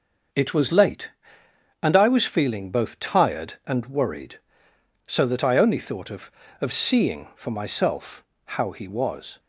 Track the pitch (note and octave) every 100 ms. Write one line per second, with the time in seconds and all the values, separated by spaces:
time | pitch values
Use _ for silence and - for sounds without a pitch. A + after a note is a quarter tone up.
0 | _ _ _ - C#3 D#3+ C3+ F3 G3+ F#2+
1 | - _ _ - _ _ _ _ D#3 F#3
2 | A3 B3+ - - C#3 G#2+ F#2+ A#2+ A2 -
3 | - F#3+ C3+ D#2 E2 - - B2+ A#2+ C#3
4 | A#2 D2 C2+ - _ _ _ _ _ _
5 | - - C3 B2 C3+ B2+ A3 C#3 - G2+
6 | F2+ G2+ - _ - - C3+ - - B3
7 | D3+ D2+ C#2+ _ - G#2+ G#2 - - D2
8 | - - _ _ - - G#2+ E2+ F#2 G#2
9 | B2+ C#2 - -